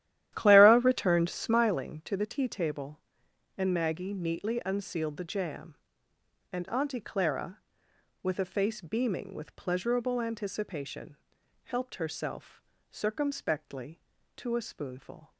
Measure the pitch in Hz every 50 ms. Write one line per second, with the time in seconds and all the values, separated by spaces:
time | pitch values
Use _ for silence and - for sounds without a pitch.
0 | _ _ _ _ _ _ _ - - 208 202 196 202 208 226 240 233 254 254 -
1 | - 190 175 170 170 175 - - - - 220 233 233 220 180 139 127 131 135 156
2 | _ - 208 185 208 214 - - 269 240 - - 175 151 151 151 135 143 151 _
3 | _ _ _ _ _ _ _ _ _ _ _ - 190 190 180 170 165 160 160 165
4 | 180 190 202 190 170 165 170 - - 220 233 240 - - 196 202 190 - - 165
5 | 156 156 147 156 175 - - 196 185 160 131 - - 165 147 _ _ _ _ _
6 | _ _ _ _ _ _ _ _ _ _ - 180 175 - - 254 294 285 - 233
7 | - - - 202 185 160 135 131 - 175 196 _ _ _ _ _ _ _ _ _
8 | _ _ _ _ - 185 185 - 185 - - 202 196 220 220 - - 151 - 226
9 | 254 233 180 135 - - - - 151 - _ - - 185 175 180 - 233 240 247
10 | 226 254 247 240 233 226 233 - 208 196 - - 208 - - 147 143 - - 123
11 | 123 139 143 _ _ _ _ _ _ _ _ _ _ - - 247 254 _ - -
12 | 165 156 - - 165 139 135 - - - - - _ _ _ _ _ _ - -
13 | - 214 214 - 294 285 277 - - - 156 143 _ _ - 131 123 147 165 _
14 | _ _ _ _ _ _ _ - - 247 233 240 220 - - - 147 131 127 131
15 | - - - 110 147 - _